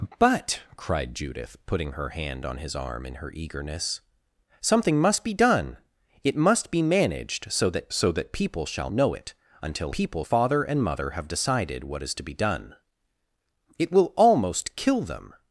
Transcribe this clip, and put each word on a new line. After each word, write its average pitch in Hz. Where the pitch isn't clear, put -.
"But," -
cried 69
Judith, 62
putting 80
her 71
hand 69
on 65
his 71
arm 65
in 65
her -
eagerness, 76
"something 202
must 190
be 220
done. 151
It 139
must 180
be 170
managed 156
so -
that 85
so 95
that 80
people -
shall 67
know 107
it, -
until 76
people 87
father 123
and 143
mother 71
have 78
decided 82
what 71
is 67
to -
be 73
done. 92
It 165
will 180
almost 156
kill 269
them!" 73